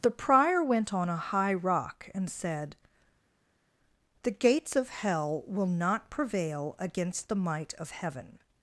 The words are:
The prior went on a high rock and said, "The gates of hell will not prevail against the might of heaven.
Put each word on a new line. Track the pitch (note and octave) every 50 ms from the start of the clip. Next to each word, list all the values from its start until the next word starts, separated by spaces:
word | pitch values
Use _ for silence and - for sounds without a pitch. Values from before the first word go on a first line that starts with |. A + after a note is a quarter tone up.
The | - A#3+
prior | - - - - C4+ C4 C#4+ E4+ F#4 F4 E4
went | C4+ A#3+ A3+ A3 - G3+
on | F#3 F3 F3
a | E3+ E3 -
high | - - G3 G3 G3 G3
rock | F3+ F3 F#3 F3+ D#3 B2+ - - _ - - -
and | G3 F#3+
said, | F3 - - - F3 D#3+ D3+ D3+ D3 - _ _ _ _ _ _ _ _ _ _ _ _ _ _ _ _ _ _ _ _ _ _ _ _ _ _ _ _ _ -
"The | B3
gates | G3 _ - A#3 C4 D#4+ - - -
of | C#4 B3+ -
hell | - - - G#3 F3+ D#3+ D3+ D3 D#3 D3 -
will | - F#3+ G3+ G3 F#3
not | F3 E3+ E3+ F3+ G3 - - _
prevail | - - D4 A#3 - F#3+ E3 D#3 D3+ D3 C#3+ D3+ - -
against | F3+ F3 - F#3 F3 F3 F3+ - - -
the | G#3+
might | G3+ F#3 E3+ D#3 D#3 D#3 - -
of | - D#3+ -
heaven. | - - - E3 C#3 C3 - - - - _ _ _ _